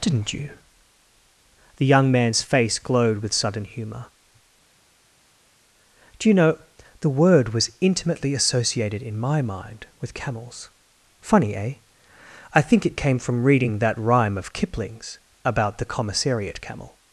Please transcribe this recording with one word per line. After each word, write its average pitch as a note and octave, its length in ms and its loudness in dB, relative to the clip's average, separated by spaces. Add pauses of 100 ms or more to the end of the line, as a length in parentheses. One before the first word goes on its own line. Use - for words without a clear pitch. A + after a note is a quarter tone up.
"Didn't A#2+ 320 -2
you?" C#3+ 240 -12 (1200)
The C#3+ 80 0
young C3+ 260 6
man's A#2+ 300 2
face A#2 380 0
glowed A#2 400 2
with G#2 160 -6
sudden G#2+ 320 -4
humour. A2 420 -14 (2000)
"Do A3 100 2
you G#3 60 6
know, D#3+ 240 4 (420)
the D#3+ 80 0
word C#3+ 400 4
was A2+ 220 -2 (100)
intimately E3+ 540 0
associated A2+ 640 -2
in A2 180 -8
my C#3+ 220 0
mind G#2 460 -8 (140)
with - 120 -10
camels. A#2+ 560 -12 (520)
Funny, D3+ 340 2
eh? G#2+ 200 -6 (760)
I D#3 80 6
think G3+ 240 2
it - 120 -2
came C3 220 0
from B2 260 -2
reading B2+ 340 2
that A2 180 0
rhyme A2 400 2
of - 160 -10
Kipling's - 680 -8 (260)
about G#2+ 320 0
the A#2+ 80 -4
commissariat G#2+ 760 -4
camel." - 380 -16 (140)